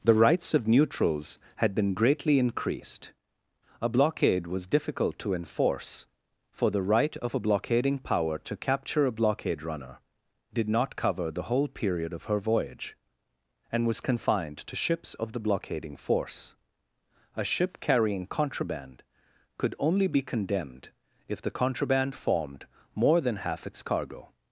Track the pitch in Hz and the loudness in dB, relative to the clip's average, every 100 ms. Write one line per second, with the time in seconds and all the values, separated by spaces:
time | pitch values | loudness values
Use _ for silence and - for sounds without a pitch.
0 | 117 110 113 180 - 143 107 120 147 - | 6 6 6 6 2 2 6 6 4 2
1 | 90 78 73 - - - 110 98 101 95 | 2 2 -4 -12 -16 0 0 2 0 2
2 | 117 151 160 143 123 - 104 67 - - | 2 2 2 2 2 0 -4 -4 -8 -10
3 | - _ _ _ _ _ _ _ 117 120 | -12 _ _ _ _ _ _ _ 0 4
4 | 147 - 131 92 87 92 92 147 - - | 2 4 2 2 0 -6 0 0 0 -2
5 | 98 - 104 90 87 - 123 69 - - | -2 -2 -2 -2 -4 0 0 0 -6 -10
6 | - _ _ _ _ - 113 98 95 107 | -12 _ _ _ _ 0 0 2 2 2
7 | 151 - 120 127 107 101 - 120 135 139 | 2 -4 -4 -2 2 0 2 0 2 -2
8 | - 95 80 78 - 104 - 135 - 151 | 0 0 0 -2 -6 -6 -2 -2 -2 0
9 | 135 113 110 104 95 78 78 78 64 64 | 0 2 0 2 -4 -4 -4 -6 -8 -16
10 | _ _ _ _ _ 117 107 113 135 - | _ _ _ _ _ -2 0 0 0 0
11 | 107 90 82 80 87 127 143 - 101 87 | 0 0 -2 -4 -2 0 -2 -2 -2 0
12 | 82 82 - 104 104 113 71 65 - - | -2 -6 -2 -2 2 0 0 -8 -14 -14
13 | _ _ _ _ _ _ _ 120 117 110 | _ _ _ _ _ _ _ -2 0 0
14 | - 120 - 104 80 76 - - - 165 | -2 0 0 0 -2 -8 -10 -6 -2 -2
15 | - - 110 113 107 98 - 80 73 71 | -4 -6 -6 -2 0 -2 -2 -6 -6 -12
16 | - 101 - - - - _ _ _ _ | 0 0 0 -10 -12 -16 _ _ _ _
17 | _ _ _ - 104 - 180 - - 127 | _ _ _ -6 -4 0 -2 -2 2 4
18 | 110 98 92 - 143 - 92 78 65 64 | 4 0 -4 -2 -2 -2 -4 -6 -8 -18
19 | _ _ _ _ _ - 113 - 147 196 | _ _ _ _ _ -4 -2 0 0 2
20 | 190 139 131 117 95 98 73 65 - _ | 2 0 0 -4 0 -2 -2 -12 -20 _
21 | _ _ - 107 104 - 127 123 131 135 | _ _ -8 -4 -4 0 0 0 0 2
22 | 135 - - 87 73 69 - _ _ - | 0 -2 0 0 -2 -10 -18 _ _ 2
23 | 123 170 127 101 85 85 - - - 92 | 4 4 2 -2 -4 -4 -6 -8 -2 -2
24 | 71 62 - _ _ | -2 -10 -16 _ _